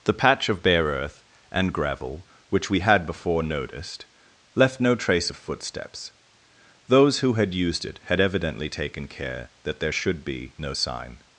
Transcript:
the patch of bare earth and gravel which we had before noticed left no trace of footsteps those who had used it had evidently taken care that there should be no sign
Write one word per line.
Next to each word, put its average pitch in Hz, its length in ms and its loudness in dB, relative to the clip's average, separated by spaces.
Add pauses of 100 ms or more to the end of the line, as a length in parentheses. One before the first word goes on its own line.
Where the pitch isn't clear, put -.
the 110 80 2
patch - 360 2
of 92 140 -2
bare 85 220 4
earth 73 360 -4 (300)
and 92 200 0
gravel 71 540 -6 (240)
which 98 220 0
we 95 80 2
had 95 260 4
before 82 380 -2
noticed 73 640 -8 (480)
left 131 260 4
no 123 140 4
trace 90 340 0
of - 80 -8
footsteps - 760 -12 (760)
those 135 320 6
who 127 140 2
had 104 200 2
used 87 300 0
it - 220 -10
had 90 140 2
evidently 82 500 0
taken 71 380 -6
care 64 420 -10 (140)
that - 180 -6
there 78 120 -2
should 82 320 -2
be 65 340 -8
no 69 180 -6
sign 62 460 -8 (200)